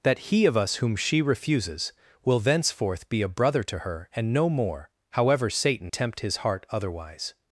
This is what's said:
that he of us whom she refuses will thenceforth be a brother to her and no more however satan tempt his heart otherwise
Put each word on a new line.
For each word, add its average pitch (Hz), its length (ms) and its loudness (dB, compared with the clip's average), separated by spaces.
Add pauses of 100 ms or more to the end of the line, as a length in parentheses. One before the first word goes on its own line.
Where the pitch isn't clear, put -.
that 131 160 2
he 214 260 4
of 131 120 4
us 101 200 0
whom 113 180 0
she 156 260 0
refuses 120 720 -2 (300)
will 127 160 4
thenceforth 110 680 0
be 110 120 0
a 101 60 0
brother 123 360 2
to 95 160 -6
her 85 360 -8
and 113 180 -2
no 151 160 2
more 101 420 -2 (220)
however 123 380 2
satan 113 420 -2
tempt 117 340 -4
his 101 180 -4
heart 98 320 -2
otherwise 85 640 -8 (180)